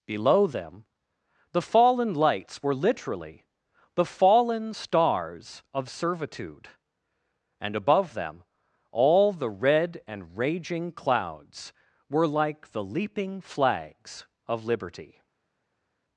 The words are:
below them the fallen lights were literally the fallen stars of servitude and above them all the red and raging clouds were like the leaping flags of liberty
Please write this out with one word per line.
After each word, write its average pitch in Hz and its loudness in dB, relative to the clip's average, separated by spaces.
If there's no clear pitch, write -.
below 131 4
them 98 -10
the 175 0
fallen 240 4
lights 143 0
were 139 0
literally 98 -4
the 180 2
fallen 220 4
stars 98 -2
of 135 -4
servitude 127 -8
and 104 -6
above 143 2
them 85 -6
all 175 4
the 139 -4
red 151 0
and 92 -12
raging 165 -4
clouds 90 -4
were 156 2
like 151 -2
the 107 -4
leaping 190 -6
flags 98 -4
of 113 -6
liberty 98 -6